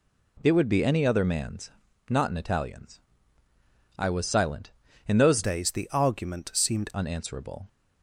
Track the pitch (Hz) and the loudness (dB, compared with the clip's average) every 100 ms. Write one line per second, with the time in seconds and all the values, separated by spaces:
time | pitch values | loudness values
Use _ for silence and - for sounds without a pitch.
0 | _ _ _ - 139 165 131 98 82 160 | _ _ _ 0 2 4 4 2 2 2
1 | 135 104 92 82 64 90 - - _ _ | 2 2 2 0 -4 -12 -16 -20 _ _
2 | - 127 139 85 - 85 67 50 - - | -2 0 0 -4 -2 -2 -2 -10 -20 -20
3 | _ _ _ _ _ _ _ _ _ - | _ _ _ _ _ _ _ _ _ -4
4 | 95 90 - 110 82 73 - _ _ - | -2 -2 0 2 0 -4 -14 _ _ -14
5 | - 107 147 131 95 85 90 - - 139 | 0 6 6 4 0 -2 -4 -4 -4 0
6 | 139 110 90 90 - - - 110 104 101 | 0 0 -8 -8 -6 -2 0 -2 -2 -4
7 | 85 82 - - - - 95 _ _ _ | -4 -6 -8 -10 -10 -14 -16 _ _ _